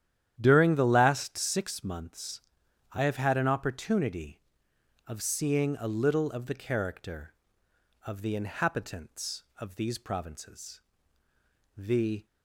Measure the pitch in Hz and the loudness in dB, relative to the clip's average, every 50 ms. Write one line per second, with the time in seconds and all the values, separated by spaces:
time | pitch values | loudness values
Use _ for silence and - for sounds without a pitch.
0 | _ _ _ _ _ _ _ - 110 127 139 151 165 165 160 139 131 120 120 120 | _ _ _ _ _ _ _ 4 6 8 8 10 8 6 6 4 4 6 8 8
1 | 123 135 143 - - - _ - - - - 190 190 - - - - 95 90 85 | 8 6 4 2 -6 -10 _ -6 -4 -2 -2 -4 -4 -6 -10 -8 -6 -6 -6 -6
2 | 82 - _ - - - - - _ _ _ _ _ _ _ _ _ _ - 113 | -8 -12 _ -14 -14 -14 -14 -14 _ _ _ _ _ _ _ _ _ _ -4 0
3 | 139 147 139 - 131 139 131 131 131 131 135 135 - 139 127 - - - 220 208 | 0 0 0 0 2 2 2 4 2 2 0 0 -2 -4 -4 -4 -4 -2 0 0
4 | 151 113 87 87 78 73 73 _ _ _ _ _ _ _ _ _ _ _ _ _ | 0 -2 -4 -6 -10 -12 -16 _ _ _ _ _ _ _ _ _ _ _ _ _
5 | _ - 117 104 - - - - 156 143 143 143 143 143 143 - 113 110 107 110 | _ -12 -10 -8 -6 -6 -4 -2 0 0 2 2 2 0 -2 -2 -4 -4 -2 2
6 | 123 143 147 156 156 143 - 123 120 127 139 - - - 131 110 98 92 85 - | 2 2 4 2 0 -2 -4 -8 -6 -8 -8 -10 -4 -4 -2 -2 -2 -4 -6 -10
7 | - 95 82 76 76 - _ _ _ _ _ _ _ _ _ _ _ _ _ _ | -12 -12 -12 -12 -14 -18 _ _ _ _ _ _ _ _ _ _ _ _ _ _
8 | - - 104 98 101 110 107 104 104 95 - - 170 165 - 120 101 - - 90 | -10 -10 -10 -6 -4 -4 -2 -2 -4 -6 -4 -2 -2 -2 -2 -4 -8 -6 -12 -12
9 | - - _ - - - - - _ _ _ - 113 95 92 - 110 117 117 - | -14 -14 _ -10 -10 -10 -10 -12 _ _ _ -12 -12 -12 -6 -6 -4 -4 -4 -8
10 | _ - 101 90 82 82 76 - - - - - - - - - _ _ _ _ | _ -6 -6 -6 -6 -8 -14 -16 -18 -18 -18 -18 -16 -16 -18 -18 _ _ _ _
11 | _ _ _ _ _ _ _ _ _ _ _ _ _ _ _ 104 98 101 120 120 | _ _ _ _ _ _ _ _ _ _ _ _ _ _ _ -12 -2 0 2 2
12 | 113 110 110 107 _ _ _ _ | 2 0 -2 -6 _ _ _ _